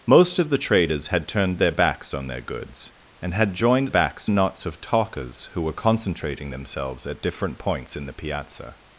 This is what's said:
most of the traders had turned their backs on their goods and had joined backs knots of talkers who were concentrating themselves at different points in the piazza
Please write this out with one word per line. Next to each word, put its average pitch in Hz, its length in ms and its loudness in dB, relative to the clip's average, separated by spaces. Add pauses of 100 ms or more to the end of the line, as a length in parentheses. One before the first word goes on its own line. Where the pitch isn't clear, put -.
most 165 320 8
of 151 100 0
the 147 80 2
traders 82 500 2
had 87 200 0
turned 92 320 0
their 92 120 4
backs - 400 0
on 67 140 -4
their 64 160 -8
goods 60 500 -8 (300)
and 87 140 -4
had 104 180 2
joined 123 360 2
backs 85 400 0
knots 98 360 2
of 80 160 -6
talkers 71 760 -4
who 87 80 -2
were 80 100 0
concentrating 80 800 0
themselves 65 540 -8
at 71 160 -6
different 87 380 -4
points 73 380 -4
in 73 100 -8
the 67 60 -10
piazza 71 640 -8 (240)